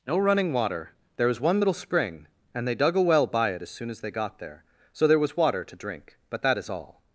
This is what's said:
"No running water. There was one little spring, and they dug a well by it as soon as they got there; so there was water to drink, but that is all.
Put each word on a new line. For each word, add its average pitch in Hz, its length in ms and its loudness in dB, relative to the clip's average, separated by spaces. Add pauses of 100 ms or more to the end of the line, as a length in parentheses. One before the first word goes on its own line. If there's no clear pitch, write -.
"No 147 100 0
running 196 360 2
water. 92 400 -2 (240)
There 120 100 2
was 120 120 0
one 180 220 2
little 196 140 2
spring, 90 540 -4 (280)
and 123 120 -4
they 120 80 0
dug 151 200 2
a 190 60 2
well 160 260 4
by 113 240 0
it 87 120 -6
as - 80 -12
soon 117 200 -8
as 110 100 -12
they 107 100 -6
got 107 280 -6
there; 76 260 -14 (280)
so 156 140 2
there 156 120 6
was 147 180 -2
water 123 280 0
to - 140 -14
drink, 90 420 -12 (120)
but 113 120 -6
that 131 160 2
is 92 100 -8
all. 87 340 -10 (120)